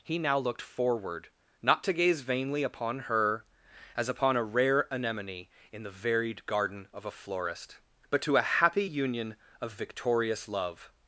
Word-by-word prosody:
He 165 0 -2
now 145 -4 +2
looked 125 -3 -2
forward, 115 -9 -2 0.3
not - - +5
to 190 - +1
gaze 175 -2 +4
vainly 130 +3 -1
upon 120 -1 -3
her, 110 -3 +1 0.5
as 120 +1 -1
upon 135 0 +2
a 120 - +2
rare 130 +6 +3
anemone 105 -8 -4 0.2
in 110 0 -12
the 100 - -8
varied 115 +2 -1
garden 100 -2 -2
of 100 +1 -13
a 105 - -5
florist, 90 -4 -7 0.3
but - - +2
to - - +4
a - - +8
happy 170 +4 +4
union 130 - -3 0.2
of 115 - -6
victorious 115 0 -1
love. 90 -4 -5
115 Hz, 165 wpm, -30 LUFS, 105-135 Hz, 0.5 s, a